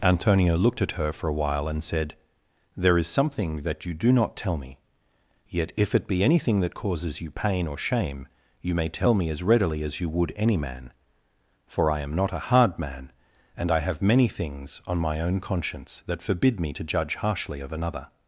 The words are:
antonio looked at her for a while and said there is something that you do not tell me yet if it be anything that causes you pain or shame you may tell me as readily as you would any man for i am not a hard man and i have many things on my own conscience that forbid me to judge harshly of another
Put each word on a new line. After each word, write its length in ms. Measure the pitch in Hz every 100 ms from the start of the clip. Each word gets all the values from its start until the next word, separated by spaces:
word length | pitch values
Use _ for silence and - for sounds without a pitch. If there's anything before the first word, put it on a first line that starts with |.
antonio 540 | 92 90 - 98 90 82
looked 240 | 110 -
at 120 | 98
her 200 | - 76
for 140 | - 82
a 60 |
while 340 | 76 73 73 76
and 160 | 78
said 320 | - 82 76 - _ _ _ _ _
there 220 | - 90 87
is 100 | 82
something 540 | - 147 - 85 78
that 240 | 78 80
you 80 | 87
do 180 | 80 113
not 240 | 127 104
tell 220 | - 98 80
me 220 | 65 - _ _ _ _ _ _ _
yet 260 | 87 80 -
if 160 | 101
it 140 | 110 -
be 160 | 90
anything 360 | 104 170 - 104
that 120 | 90
causes 480 | - 104 85 82 71
you 80 | 80
pain 380 | - 104 92 82
or 100 | 71
shame 500 | - 120 80 69 65 _ _ _
you 120 | 90
may 160 | 87 82
tell 240 | - 107
me 160 | 107 82
as 140 | 76
readily 400 | 90 117 90 78
as 160 | 76 -
you 100 | 85
would 240 | 82 85
any 220 | - 110 95
man 340 | 69 64 62 _ _ _ _ _ _ _ _
for 240 | - 78
i 80 | 76
am 160 | 71
not 180 | 80 98
a 160 | 92 -
hard 300 | 127 113 85
man 320 | 73 67 67 _ _ _ _
and 140 | - 87
i 80 | 80
have 220 | 80 80
many 260 | 95 123 117
things 540 | - 78 71 69 - -
on 100 | 87
my 220 | 82 78
own 200 | 85 95
conscience 640 | - 92 - 71 65 - -
that 140 | 85
forbid 380 | - 90 131 104
me 140 | 78
to 140 | 73
judge 320 | 80 87 78 -
harshly 420 | 107 98 - 71
of 140 | 69
another 360 | 80 85 71 65 _